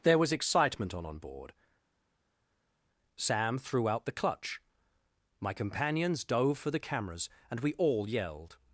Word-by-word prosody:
There 165 -1 +9
was 160 -1 +4
excitement 115 - +3
on 85 -1 -7
on 75 -1 -10
board. 70 -2 -13 1.6
Sam 110 +4 +1
threw 125 -4 0
out 110 +2 -1
the - - -5
clutch. - - -2 0.8
My - - -2
companions 150 - 0
dove 130 +4 +2
for 150 - -3
the 160 - 0
cameras, 85 - -4 0.2
and 120 -1 -5
we 150 +1 +1
all 110 - +2
yelled. 85 -9 -5
115 Hz, 145 wpm, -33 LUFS, 95-150 Hz, 1.6 s, There